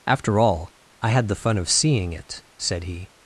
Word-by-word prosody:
"After 115 -5 +2
all, 95 -7 +2 0.3
I 115 - +1
had 125 -1 +2
the 100 - -2
fun 110 +1 -1
of 85 - -6
seeing 125 - +3
it", 85 - -12 0.2
said 85 0 -3
he. 90 +1 -11
105 Hz, 205 wpm, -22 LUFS, 90-115 Hz, 0.3 s, seeing